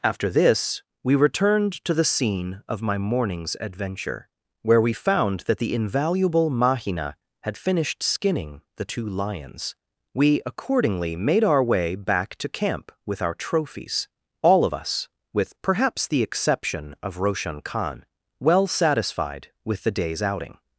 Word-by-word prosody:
After - - +1
this - - +3 0.2
we 135 +2 +4
returned 200 +8 +4
to 170 - 0
the 165 0 +4
scene 95 -5 0
of - - -5
my 100 -2 0
morning's 100 -6 -1
adventure, 95 -2 -6 0.3
where 115 +1 +6
we 115 +1 +2
found 105 - +1
that 110 -3 0
the 115 - -2
invaluable 160 - +2
Mahina 115 - 0 0.3
had - - -7
finished 175 -5 0
skinning 80 - 0
the - - -5
two 115 -2 -5
lions. 95 -8 -5 0.4
We 145 +2 +4
accordingly 95 - -1
made 160 - +3
our 145 -9 +5
way 90 -8 +1
back 95 -1 -1
to - - -5
camp - - -3
with 100 -1 -4
our 85 -1 -1
trophies, 155 -3 -2 0.3
all - - +8
of - - -1
us, - - -3 0.3
with - - 0
perhaps 225 +7 +1
the 140 -6 +2
exception 75 -7 -1
of 95 -3 -7
Roshan 90 -6 -2
Khan, - - -5 0.3
well 180 +7 +5
satisfied 70 - 0 0.2
with 110 -3 -3
the 110 -2 -1
day's 80 -1 -2
outing. 100 -1 -3
110 Hz, 145 wpm, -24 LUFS, 95-150 Hz, 0.4 s, all